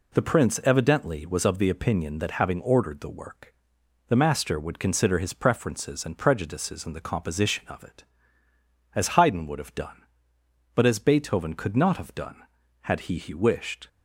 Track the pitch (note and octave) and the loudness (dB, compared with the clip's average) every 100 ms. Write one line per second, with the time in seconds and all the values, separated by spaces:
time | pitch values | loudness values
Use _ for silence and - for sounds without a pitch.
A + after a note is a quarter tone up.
0 | _ - - E3 A#2 - C3+ C3 B2 D3+ | _ -2 2 4 4 2 2 4 4 0
1 | - D#2 D#2+ F2+ G#2+ F#2 F#2+ F2+ - G2 | -2 -10 -4 0 0 2 0 2 0 0
2 | D2+ D2+ E2+ - F#2+ F2+ B2 B2+ D#2 D2 | -2 -6 -6 -2 0 0 2 2 2 -10
3 | - - - - - _ _ _ _ _ | -12 -12 -14 -16 -20 _ _ _ _ _
4 | _ A#2+ D#3 C#3 - D#2 D#2+ - G2 F2+ | _ 4 4 2 -2 -4 -4 -4 -2 2
5 | G#2+ F2 F2+ - C3 A#2 F2+ - - - | 2 2 -2 0 0 0 -6 -8 -10 -10
6 | E2 E2 C#3+ B2 D#2+ D2+ - E2 - D#2 | -10 0 2 2 -2 -8 -10 -10 -10 -10
7 | - F2 E2+ E2+ G#2 - - - - - | -6 -6 -4 0 0 -2 -8 -18 -18 -20
8 | _ _ _ _ _ _ _ _ _ - | _ _ _ _ _ _ _ _ _ -4
9 | - - F3 F2+ D2+ C#2+ C#2+ - D2 - | 2 4 4 2 -6 -8 -10 -10 -10 -14
10 | _ _ _ _ _ _ _ - A#2+ G#2+ | _ _ _ _ _ _ _ 2 2 4
11 | - D3 D3 G2 E2 D#2+ G2+ G#2+ F3+ - | 2 2 2 -2 -2 -6 0 2 2 0
12 | E2+ - - - - _ _ _ - F2 | -6 -10 -10 -14 -20 _ _ _ -2 -2
13 | - E2 - D#2+ A2+ - - - - _ | -2 -6 -6 0 2 2 -8 -12 -16 _